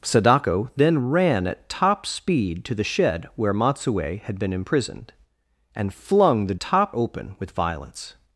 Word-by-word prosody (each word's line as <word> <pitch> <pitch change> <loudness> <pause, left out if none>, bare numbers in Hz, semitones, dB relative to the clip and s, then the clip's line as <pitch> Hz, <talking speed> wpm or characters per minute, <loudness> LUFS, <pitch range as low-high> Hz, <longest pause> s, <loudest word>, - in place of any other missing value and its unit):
Sadako 105 +7 +3
then 145 -3 +3
ran 170 - +3
at 90 - -7
top 200 +2 +1
speed 95 - -2
to - - -5
the 105 - -2
shed - - 0
where 105 -3 0
Matsue 105 - -1
had 100 -3 -8
been 95 -2 -3
imprisoned, 95 0 -3 0.6
and 100 -2 -4
flung 185 - +3
the 100 - -3
top 195 - +1
open 115 -4 -5
with 95 - -9
violence. 85 -5 -6
105 Hz, 150 wpm, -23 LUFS, 95-150 Hz, 0.6 s, Sadako